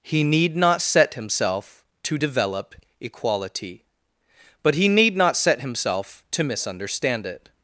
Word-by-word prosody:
He 155 -1 0
need 160 +3 +2
not 175 0 +3
set 155 -2 +4
himself 100 -3 -4 0.2
to 155 - -2
develop 130 -10 -3 0.3
equality, 95 -2 -6 0.8
but 150 - +3
he 185 +6 +3
need 215 0 +5
not 180 -2 +3
set - - +3
himself 115 -7 -5
to - - 0
misunderstand 95 +2 -4
it. - - -12
150 Hz, 135 wpm, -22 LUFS, -, 0.8 s, need